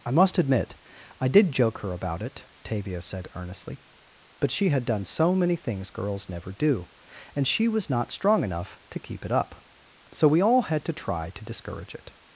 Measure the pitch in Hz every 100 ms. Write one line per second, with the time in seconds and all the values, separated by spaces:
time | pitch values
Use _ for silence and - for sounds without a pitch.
0 | 123 143 185 - 139 123 - - - -
1 | - - 131 139 190 131 113 - 101 90
2 | 90 85 110 - - - - 107 101 90
3 | - 95 90 92 90 92 - 139 - -
4 | - - - - 143 - 196 139 120 104
5 | 95 - 170 185 180 175 - 98 92 -
6 | 101 101 - 87 90 98 151 110 87 -
7 | - - - 147 135 - 233 220 - 123
8 | 123 - 196 214 107 85 87 - - -
9 | - 101 92 127 - - - - - -
10 | - - 151 160 202 254 - 156 - 147
11 | - 85 82 - 107 - - 87 - -
12 | - - -